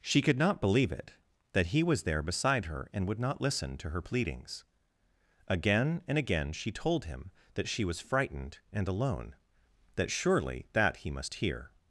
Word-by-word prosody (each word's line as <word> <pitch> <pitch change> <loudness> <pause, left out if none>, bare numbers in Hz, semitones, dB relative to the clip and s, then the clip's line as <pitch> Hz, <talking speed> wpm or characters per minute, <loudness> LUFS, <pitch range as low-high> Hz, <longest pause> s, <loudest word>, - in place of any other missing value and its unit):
She 145 - +5
could 150 -2 +4
not 185 +8 +3
believe 120 +6 +4
it - - -9 0.4
that 90 -3 +4
he 155 - +3
was 165 -5 +2
there 75 -1 0
beside 105 - +2
her 75 -5 -8
and 95 -3 -2
would 110 +2 -2
not 130 +4 -2
listen 135 - -1
to - - -8
her 90 +3 -4
pleadings. 115 - -4 0.8
Again 110 - +3
and 140 - +1
again 80 - +1
she 110 +7 -4
told 160 +5 -1
him 65 -5 -11 0.2
that - - -2
she - - 0
was 85 -1 -2
frightened 80 - -2
and 100 -2 -2
alone; 110 +8 -2 0.6
that - - 0
surely 65 -1 +1
that - - +4
he - - -8
must 65 -2 -6
hear. - - -3
105 Hz, 180 wpm, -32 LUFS, -, 0.8 s, She